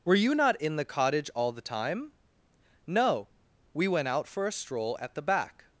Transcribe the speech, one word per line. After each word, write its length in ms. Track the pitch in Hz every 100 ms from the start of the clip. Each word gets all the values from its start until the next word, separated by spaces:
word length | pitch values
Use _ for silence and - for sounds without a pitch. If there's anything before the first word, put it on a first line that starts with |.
"Were 120 | -
you 180 | 202 226
not 260 | 302 277 -
in 160 | 156 156
the 80 |
cottage 440 | 143 - 131 151 147
all 160 | 120 120
the 100 | 117
time?" 520 | - 110 120 202 302 _ _ _ _ _ _ _ -
"No; 420 | 190 247 123 101 _ _ _ _
we 140 | 151 190
went 200 | 175 135
out 200 | 135 -
for 200 | - 196
a 40 |
stroll 460 | 202 - 123 110 -
at 160 | 123
the 60 | -
back. 440 | 147 190 113 - _ _